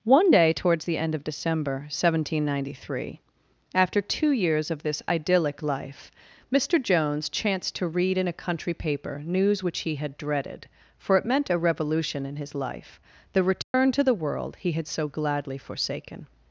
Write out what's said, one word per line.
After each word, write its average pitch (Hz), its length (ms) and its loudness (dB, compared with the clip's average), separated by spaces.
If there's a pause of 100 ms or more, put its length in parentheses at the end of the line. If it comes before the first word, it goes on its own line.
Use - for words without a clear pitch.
One 320 280 6
day 170 240 8
towards 170 320 0
the 165 120 -2
end 160 200 0
of 143 80 -6
December, 147 640 -2
seventeen 160 560 0
ninety 139 380 -2
three, - 380 -6 (540)
after 185 300 2
two - 260 0
years 170 420 2
of 147 120 -4
this 151 260 -2
idyllic 165 540 2
life, 147 500 -6 (380)
Mister 285 280 2
Jones 151 520 2
chanced - 460 -2
to 180 100 -2
read 180 320 0
in 185 100 2
a - 140 -6
country 170 320 -2
paper 143 500 -4
news 190 380 2
which 175 180 -2
he 156 140 -4
had 143 240 -6
dreaded, 147 480 -4 (320)
for - 180 2
it - 80 2
meant 269 240 0
a 175 80 2
revolution 156 680 0
in 143 100 -8
his 143 180 -8
life, 131 460 -8 (320)
the 190 100 2
return 254 500 2
to 285 100 2
the 254 100 4
world 143 460 -4
he 175 140 -2
had 156 140 -4
so 151 220 -4
gladly 143 480 -2
forsaken. - 720 -8 (240)